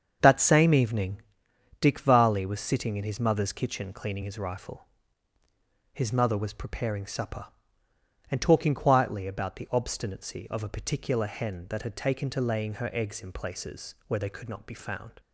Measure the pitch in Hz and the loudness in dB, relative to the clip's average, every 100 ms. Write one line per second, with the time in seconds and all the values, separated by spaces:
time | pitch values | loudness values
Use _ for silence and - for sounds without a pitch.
0 | _ _ 139 131 - 156 165 147 113 110 | _ _ 8 8 6 6 8 6 4 0
1 | 95 98 _ _ _ _ _ - 147 - | -4 -6 _ _ _ _ _ 2 2 4
2 | - 123 117 104 95 104 - 135 120 101 | 6 8 8 4 -2 -4 -2 -2 -2 -4
3 | 104 104 117 104 98 - 120 - 98 - | -4 -2 0 2 -2 -2 -4 -4 -8 -6
4 | 110 98 98 101 92 92 - - _ _ | -6 -4 -6 -6 -6 -6 -12 -14 _ _
5 | _ _ _ _ _ _ _ _ _ - | _ _ _ _ _ _ _ _ _ -4
6 | 117 123 120 104 104 - - - 117 101 | -2 2 2 2 -2 -6 -8 -4 -4 -4
7 | 98 - - - - _ _ _ _ _ | -6 -8 -6 -8 -12 _ _ _ _ _
8 | _ _ _ 131 - 165 156 131 139 131 | _ _ _ -2 4 4 4 2 4 4
9 | 113 104 95 95 95 - - 123 120 - | 4 -4 -6 -4 -6 -6 -2 -2 -2 -6
10 | 107 95 - - - 113 104 104 - 139 | -6 -8 -10 -12 -8 -6 -6 -6 -4 -6
11 | - 120 104 - 113 90 87 107 117 - | -2 -2 -2 -4 -6 -6 -8 -6 -6 -4
12 | - 131 139 135 120 110 107 104 120 117 | -2 -2 -2 -2 -2 -2 -4 -6 -6 -4
13 | 104 - 92 - 92 90 - 73 - - | -6 -8 -12 -8 -8 -8 -12 -12 -16 -18
14 | _ 107 98 - 117 104 - - - 95 | _ -4 -4 -6 -10 -12 -12 -12 -8 -10
15 | 101 - _ | -10 -20 _